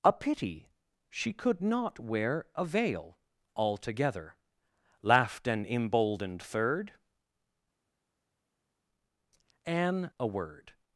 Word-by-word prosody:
A - - +10
pity 295 +1 -4 0.4
she 230 - -2
could 225 -2 0
not 225 +3 0
wear 115 +8 -1
a 180 - 0
veil 210 +5 -1 0.4
altogether," 105 - -1 0.6
laughed 125 0 +5
an 110 -4 0
emboldened 105 -6 0
third. 115 - -1 2.7
Anne 175 +1 0
a 125 - -1
word. 95 -8 -6
120 Hz, 90 wpm, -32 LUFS, -, 2.7 s, A